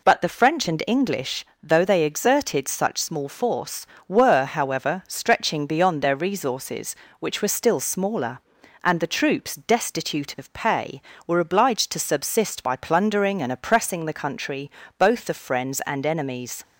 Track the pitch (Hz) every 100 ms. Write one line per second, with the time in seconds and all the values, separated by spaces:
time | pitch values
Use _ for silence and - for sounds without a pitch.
0 | - 170 175 - 240 330 180 160 - 254
1 | 254 - - - - _ 151 160 190 185
2 | 151 151 233 285 277 143 - - 139 -
3 | - 160 139 - 165 127 151 - - -
4 | - 190 254 143 139 160 135 131 - 185
5 | _ - - 233 - 156 143 160 185 156
6 | 139 139 180 202 139 131 - - - -
7 | - _ - - 202 - 233 160 - -
8 | 196 220 120 127 _ _ - _ 175 175
9 | 170 - 302 240 - - - 233 - -
10 | - 156 143 - - - 226 160 - 135
11 | - - - 170 160 190 262 226 - 160
12 | - 147 - - 202 - 127 131 - 165
13 | 214 208 196 196 123 127 - 226 - 175
14 | 160 - 147 - - 139 143 - - _
15 | 190 240 - 165 - 127 131 139 - 139
16 | 147 160 135 123 120 - -